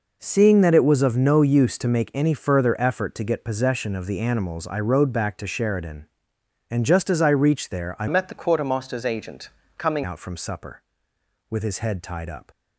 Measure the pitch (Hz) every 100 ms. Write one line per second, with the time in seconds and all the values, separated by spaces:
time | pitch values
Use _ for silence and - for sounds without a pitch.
0 | _ _ - 196 208 208 180 165 131 139
1 | 135 117 135 151 143 143 123 - 120 117
2 | 113 135 160 151 - 139 123 - 127 -
3 | 101 - 107 113 - 107 127 127 110 95
4 | 90 92 113 120 90 82 82 107 107 131
5 | 147 117 104 - 101 - 110 95 82 76
6 | 76 _ _ _ _ _ _ 120 117 185
7 | - 165 156 143 147 147 - 90 87 -
8 | 110 180 - - - 160 139 131 127 123
9 | 120 113 - 71 - _ _ - 165 151
10 | 117 82 - 87 - 90 71 - _ _
11 | _ _ _ _ _ 110 104 - 113 95
12 | - 87 82 69 _ _ _